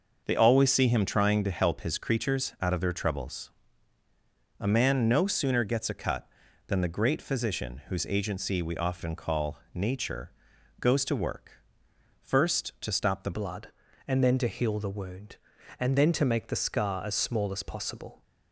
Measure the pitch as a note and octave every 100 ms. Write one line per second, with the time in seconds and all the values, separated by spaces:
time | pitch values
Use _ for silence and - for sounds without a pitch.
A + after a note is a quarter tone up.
0 | _ _ - F#2 A2+ C3+ C3+ - B2+ A#2+
1 | G2 G#2+ G#2 G#2 G2 F2 F2+ D#2+ E2 -
2 | - A2+ C#3 C3+ - - F#2 F2 F2+ F2
3 | E2 C#2+ B1+ - - _ _ _ _ _
4 | _ _ _ _ _ _ G2+ A2 C3 C#3
5 | A2+ B2+ G3 - C3+ B2+ G#2 A2+ - -
6 | - B1+ _ _ - _ - F#2+ F2 F2
7 | A#2 D#3 - C3 A2+ F2+ B1+ C2+ - F2+
8 | - G2+ G#2 F#2+ - F#2 E2 E2+ F2 F2+
9 | E2+ E2 - D#2 D2+ - _ F2+ G#2 C3
10 | - A#1+ B1+ _ _ _ _ - B2 C#3
11 | - C3 D#2 - - - _ _ _ _
12 | _ _ - C3 E3+ - - _ - -
13 | G2+ F#2+ G2+ G#2+ G2 F#2 - _ _ _
14 | - C3 B2+ B2+ A#2+ - A#2 G#2 G2+ G2+
15 | F#2 F#2+ G#2 - _ _ - - B2+ C3+
16 | D3+ E3 C#3 A#2 - - - B2+ G#2 F#2+
17 | G#2 - - A#2 G2+ F#2+ - G#2 - A2+
18 | G#2 - _ _ _